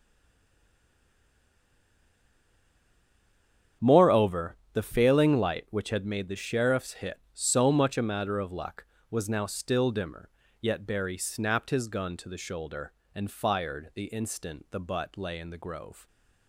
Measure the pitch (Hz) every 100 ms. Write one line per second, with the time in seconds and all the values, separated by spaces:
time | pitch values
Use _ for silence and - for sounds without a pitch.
0 | _ _ _ _ _ _ _ _ _ _
1 | _ _ _ _ _ _ _ _ _ _
2 | _ _ _ _ _ _ _ _ _ _
3 | _ _ _ _ _ _ _ _ 120 156
4 | 180 110 104 87 82 - _ 110 - -
5 | 123 143 151 143 92 82 - 107 - 107
6 | 101 101 92 98 - 117 120 131 - -
7 | 95 - _ - - 123 131 147 135 135
8 | 113 101 101 101 92 87 78 - - _
9 | _ 117 104 110 104 - - 127 127 107
10 | 85 - - _ _ _ 110 98 101 101
11 | 95 92 - - 107 117 - 135 113 104
12 | 92 87 90 90 - 87 78 73 73 _
13 | _ 104 101 - 113 95 82 71 78 -
14 | 101 110 113 - 90 76 - 98 87 90
15 | - - 92 85 85 85 92 78 50 -
16 | _ _ _ _